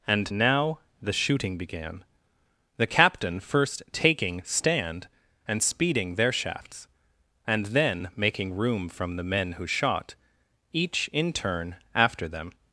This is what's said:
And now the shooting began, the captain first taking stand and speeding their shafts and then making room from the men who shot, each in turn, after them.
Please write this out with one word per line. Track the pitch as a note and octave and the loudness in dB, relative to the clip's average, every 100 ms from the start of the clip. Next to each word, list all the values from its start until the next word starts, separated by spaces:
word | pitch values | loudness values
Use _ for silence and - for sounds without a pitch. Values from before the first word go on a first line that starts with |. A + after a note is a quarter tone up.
| - | 2
And | G#2 G2 | 2 2
now | G2+ A#2+ C#3 D#3 D#3 _ _ | 2 4 4 0 -4 _ _
the | G#2 | -4
shooting | - - C#3 G2 F2 | -2 0 0 0 -4
began, | E2+ E2+ D#2+ F2 - _ _ _ _ _ _ - | -6 -8 -8 -10 -16 _ _ _ _ _ _ -2
the | A2+ | 2
captain | - F3 - G2+ F2 | 6 6 4 -4 -4
first | - C#3+ C#3+ - - | 0 2 2 -4 -10
taking | - D#3+ D#3 F#2+ F2 | 2 4 4 -4 -4
stand | - - D#3+ E3 E2+ E2+ - _ _ _ - | -4 0 0 0 -2 -8 -12 _ _ _ -6
and | G#2+ | -2
speeding | - - E3+ C3 F2+ | -2 0 0 0 0
their | F2+ A#2+ | 0 0
shafts | - - - - - - _ _ _ _ _ - | 0 -4 -8 -12 -18 -20 _ _ _ _ _ -2
and | A2 G2+ | 0 2
then | B2 D3+ F2 F2+ | 2 2 0 -6
making | - G#2 - F#2+ | 0 0 0 -4
room | F#2 A#2 A2 F2 | 0 0 0 -4
from | - F2 F2 | -4 -4 -4
the | |
men | F2+ G2 F#2 | -2 0 -2
who | E2+ | -4
shot, | F2 - C3+ F2 - - _ _ _ _ _ | -4 0 0 0 -6 -20 _ _ _ _ _
each | D#3+ F3 - - | -4 -2 -2 -2
in | D3 E3+ | 0 0
turn, | - G2 F2 F2 F2 _ | -2 -2 -2 -4 -10 _
after | A#2 A#2 - E2 | 4 4 4 -6
them. | D#2+ E2+ - _ | -6 -10 -14 _